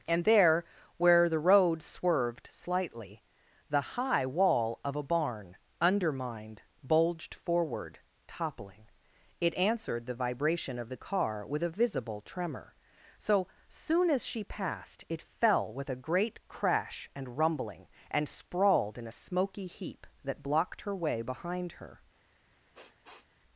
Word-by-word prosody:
And 170 +1 +2
there, 175 -7 +7 0.3
where 175 0 +7
the 160 -1 +1
road 175 -1 +6
swerved 130 -9 0
slightly, 115 - -4 0.5
the 145 -1 +3
high 245 - 0
wall 130 -6 +2
of 140 0 -3
a 150 - -2
barn, 120 - -2 0.2
undermined, 130 - 0 0.2
bulged 160 +3 +2
forward, 170 -6 -2 0.3
toppling. 100 +2 -7 0.5
It 170 -1 +1
answered 185 - 0
the 125 0 -5
vibration 130 +3 -1
of 120 -1 -7
the 130 - -7
car 110 - -2
with 150 +8 -3
a 175 - +1
visible 160 - -1
tremor. 170 +3 -7 0.4
So 200 -3 +2 0.2
soon 345 +2 +2
as 280 -5 +4
she 225 - +1
passed 190 -3 -4
it 165 -1 -4
fell 215 - +2
with 140 +3 -7
a 130 - -2
great 180 - -1
crash - - -1
and 130 -2 -9
rumbling 155 - -1 0.2
and 150 0 0
sprawled 180 - +2
in 120 -1 -8
a 115 - -7
smoky 190 - -1
heap 180 0 -10 0.2
that 135 +1 -5
blocked 155 +5 0
her 200 -1 -4
way 155 -10 -1
behind 175 +8 -5
her. - - -16
160 Hz, 135 wpm, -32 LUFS, 125-180 Hz, 0.5 s, there